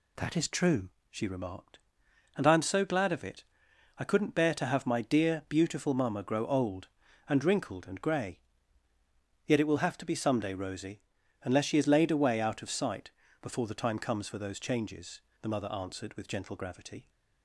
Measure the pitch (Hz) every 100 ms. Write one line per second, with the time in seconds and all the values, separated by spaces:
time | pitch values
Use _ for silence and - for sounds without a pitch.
0 | _ - 85 170 - - 180 131 92 _
1 | _ - 101 92 90 92 _ - _ _
2 | _ _ _ - 147 160 - 196 196 185
3 | 190 165 95 - _ _ _ _ _ -
4 | 131 196 202 - 165 156 135 135 - 120
5 | 110 151 165 160 - 151 165 147 151 131
6 | 127 101 95 110 117 135 117 92 - _
7 | _ _ - 139 147 202 - 95 95 92
8 | 156 156 98 85 _ _ _ _ _ _
9 | _ _ _ _ - 147 151 147 175 -
10 | 170 160 151 123 98 95 95 92 95 104
11 | _ _ _ _ - 135 143 156 139 147
12 | 165 151 139 113 110 104 107 - 131 98
13 | - _ _ _ - - 110 104 120 110
14 | - 110 101 104 101 101 - 123 104 87
15 | 87 - _ _ 110 107 101 104 92 -
16 | 110 - 98 101 95 98 92 - - -
17 | _ _ _ _